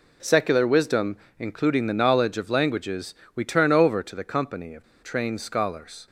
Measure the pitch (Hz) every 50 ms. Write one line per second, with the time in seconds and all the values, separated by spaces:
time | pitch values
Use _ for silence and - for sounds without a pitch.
0 | _ _ _ _ - - 160 156 151 - 139 127 123 120 135 160 151 147 131 113
1 | 104 101 101 - - _ _ _ 117 107 - - 147 151 139 135 117 110 104 104
2 | 120 127 131 127 120 113 92 110 98 98 120 131 151 151 120 107 - 98 95 92
3 | 92 - - _ - - _ 123 113 - - 170 160 151 151 156 165 151 110 98
4 | 90 - - 92 95 - - 143 139 - - 92 85 82 80 78 _ _ _ _
5 | _ - - 123 117 113 113 101 - - - 120 107 98 85 80 78 - - -
6 | - _